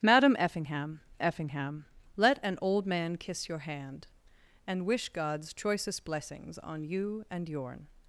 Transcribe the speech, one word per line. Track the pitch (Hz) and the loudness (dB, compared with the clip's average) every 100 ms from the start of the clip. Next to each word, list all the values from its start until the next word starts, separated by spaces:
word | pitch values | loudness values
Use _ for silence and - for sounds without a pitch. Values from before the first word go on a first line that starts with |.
Madam | 214 247 277 240 | 8 10 8 6
Effingham | 175 170 151 147 147 156 - - | 2 0 -4 -4 -4 -10 -16 0
Effingham, | 170 - 156 143 139 151 147 - - | 0 0 -4 -4 -4 -6 -14 -20 -14
let | - 226 277 | 4 4 6
an | 202 185 | 0 0
old | 190 202 | 2 2
man | 196 175 165 170 | 2 0 0 -4
kiss | - 175 - | -6 -8 -6
your | 165 | -8
hand, | 151 143 135 135 - _ - - _ _ - | -6 -8 -8 -12 -18 _ -20 -20 _ _ -4
and | 185 | -2
wish | 180 240 - | 0 0 -2
God's | 175 151 151 160 | -4 -2 -4 -8
choicest | - 208 208 - - | -4 -2 0 -2 -6
blessings | - 156 - 139 - 165 | -4 -6 -6 -14 -14 -14
on | - 156 | -10 -8
you | 151 190 202 214 214 | -4 -4 -4 -6 -8
and | 180 165 | -8 -4
your'n." | 151 123 127 147 - | -6 -6 -10 -16 -20